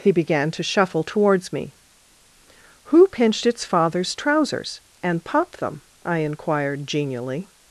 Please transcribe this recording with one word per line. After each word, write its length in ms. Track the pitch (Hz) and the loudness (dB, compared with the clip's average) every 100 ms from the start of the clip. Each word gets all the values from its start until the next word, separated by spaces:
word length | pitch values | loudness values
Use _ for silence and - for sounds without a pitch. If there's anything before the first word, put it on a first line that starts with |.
He 100 | 202 | 4
began 380 | 180 160 156 151 | 2 2 0 0
to 120 | 160 | -4
shuffle 400 | 170 - 185 160 | -2 0 0 0
towards 500 | 160 214 202 190 185 | -2 0 2 2 -2
me. 200 | 143 139 _ _ _ _ _ _ _ _ - - _ | -8 -10 _ _ _ _ _ _ _ _ -20 -20 _
"Who 220 | - 320 381 | 2 6 6
pinched 380 | - 226 214 | 6 2 2
its 200 | 233 240 | -2 -2
father's 500 | - 180 165 175 185 | -2 0 2 0 -4
trousers, 640 | - 294 302 285 113 - - _ _ | -4 0 0 0 -4 -8 -16 _ _
and 200 | 180 170 | -4 -4
popped 360 | - 294 349 - | 0 -2 -2 -6
them?" 220 | 120 151 _ _ | -8 -8 _ _
I 160 | - 165 | -4 -2
inquired 680 | 151 151 - 151 143 143 139 | -2 -4 -2 -2 -2 -6 -4
genially. 600 | 147 143 123 127 135 190 _ _ | -4 -4 -6 -6 -8 -10 _ _